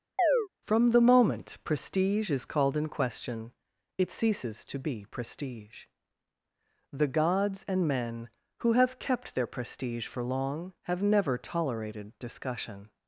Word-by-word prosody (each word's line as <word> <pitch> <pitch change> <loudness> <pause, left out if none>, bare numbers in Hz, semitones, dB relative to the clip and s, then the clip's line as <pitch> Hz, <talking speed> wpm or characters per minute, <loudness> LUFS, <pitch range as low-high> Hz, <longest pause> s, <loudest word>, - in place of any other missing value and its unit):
From 230 +2 +4
the 240 0 +7
moment 245 -2 +5
prestige 190 +6 0
is 135 -3 0
called 140 -1 +1
in 155 +1 -1
question 120 -3 -4 0.5
it 185 -1 +2
ceases 155 - -1
to 140 - -2
be 130 -7 -4
prestige. 120 -3 -8 1.1
The 150 +2 +1
gods 185 +7 +1
and 185 -4 +1
men 115 -3 -3 0.3
who 235 -1 +3
have 255 +1 +4
kept 255 -3 -2
their 125 -3 0
prestige 120 -1 -5
for 125 - -6
long 135 +8 -3
have 180 +1 -2
never 205 -11 +3
tolerated 110 -10 -4
discussion. 115 -4 -7
140 Hz, 130 wpm, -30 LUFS, 120-195 Hz, 1.1 s, the